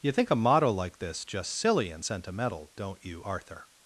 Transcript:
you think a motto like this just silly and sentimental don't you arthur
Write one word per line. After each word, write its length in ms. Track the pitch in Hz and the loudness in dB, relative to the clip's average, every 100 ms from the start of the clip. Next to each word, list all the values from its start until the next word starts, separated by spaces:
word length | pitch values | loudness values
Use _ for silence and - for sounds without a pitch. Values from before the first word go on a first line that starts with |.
you 100 | 143 | 2
think 200 | 135 240 | 2 4
a 40 | |
motto 360 | 123 117 151 135 | 4 6 6 6
like 260 | 95 90 - | 2 -2 -6
this 260 | 87 80 | -8 -8
just 280 | - 98 87 | -6 -6 -6
silly 400 | - 220 202 95 | -2 2 2 0
and 120 | 80 | -6
sentimental 680 | - 101 92 95 123 82 76 | -6 -6 -6 -4 -4 -4 -12
don't 300 | - 101 92 | -10 -8 -8
you 180 | 92 85 | -12 -10
arthur 440 | 101 92 - - - _ | -6 -8 -8 -18 -18 _